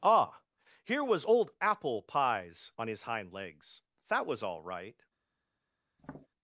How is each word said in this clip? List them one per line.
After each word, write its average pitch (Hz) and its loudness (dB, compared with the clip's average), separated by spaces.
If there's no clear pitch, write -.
'Ah! 190 4
here 277 0
was 208 2
'old 220 4
Apple 143 0
pies' 107 -2
on 113 -4
his 107 -8
hind 104 -8
legs. 90 -14
That 233 0
was 120 -4
all 87 -4
right! 90 -10